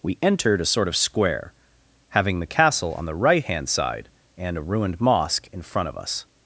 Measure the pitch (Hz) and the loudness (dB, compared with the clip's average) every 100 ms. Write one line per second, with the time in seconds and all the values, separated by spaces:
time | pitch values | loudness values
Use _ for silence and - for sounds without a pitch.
0 | 82 - 185 196 117 101 82 120 92 82 | -4 0 0 2 2 2 2 0 0 0
1 | - 107 95 62 - _ _ _ _ _ | -2 0 0 0 -8 _ _ _ _ _
2 | _ 104 101 90 85 - 160 - 85 80 | _ 2 2 -2 -2 4 4 2 -4 -6
3 | 80 80 131 175 - 80 67 - 67 57 | -6 0 4 2 0 -6 -2 -2 -2 -4
4 | - _ _ - 90 85 78 107 101 85 | -12 _ _ -8 -6 -4 -2 -2 -2 0
5 | 123 104 78 - - 92 - 101 82 50 | 2 2 2 -4 -6 -14 -6 -4 -4 -6
6 | 50 - - _ | -8 -10 -12 _